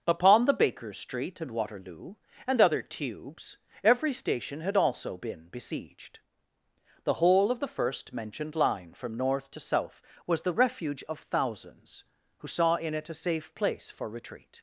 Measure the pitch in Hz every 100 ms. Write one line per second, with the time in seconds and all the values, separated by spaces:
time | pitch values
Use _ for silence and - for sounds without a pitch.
0 | - 165 190 220 247 254 143 - 113 95
1 | - 123 151 - 151 113 104 101 92 82
2 | 127 214 _ - - 254 185 143 - -
3 | 139 92 104 160 - - _ - 202 240
4 | 302 247 - 127 - 147 165 190 160 -
5 | 120 90 120 87 82 123 - 147 80 -
6 | - - _ _ _ _ _ _ _ _
7 | - 127 175 185 202 240 277 - 123 -
8 | - 127 107 - 156 156 139 101 87 82
9 | 120 113 131 135 - 156 - 135 90 -
10 | - - - 165 185 175 254 - 156 143
11 | - 156 - 165 131 107 87 62 - -
12 | - _ _ _ - - 165 170 160 156
13 | 151 160 175 165 - - 196 110 - -
14 | 113 117 - 80 _ -